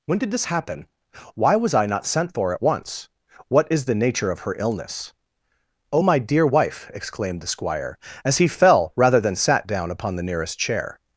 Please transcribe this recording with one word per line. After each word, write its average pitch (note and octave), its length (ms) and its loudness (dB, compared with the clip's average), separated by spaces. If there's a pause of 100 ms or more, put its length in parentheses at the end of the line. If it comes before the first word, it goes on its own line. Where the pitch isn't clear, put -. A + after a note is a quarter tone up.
"When E3+ 100 0
did G#3+ 140 -2
this B3 140 -4
happen? - 420 -6 (480)
Why A#2+ 200 4
was A3+ 200 0
I G#2+ 100 4
not G2+ 220 -4
sent F3 260 -2
for F#2 220 -2
at - 80 -6
once? - 480 -4 (400)
What C#3+ 200 4
is D#3 160 0
the B2+ 100 0
nature A2 360 0
of E2+ 100 -6
her G2 140 -4
illness? - 580 -6 (760)
Oh, D#3 120 2
my F3 180 4
dear C#3+ 260 2
wife!" C3 480 0
exclaimed F#2 480 -6
the D#2+ 60 -10
squire, D2+ 500 -6 (260)
as C3+ 140 0
he F3 100 4
fell B2 480 6
rather B2 240 6
than G2+ 160 0
sat - 300 0
down F#2 240 -4
upon F#2 260 -6
the F2 60 -4
nearest E2+ 380 -6
chair. - 400 -4 (160)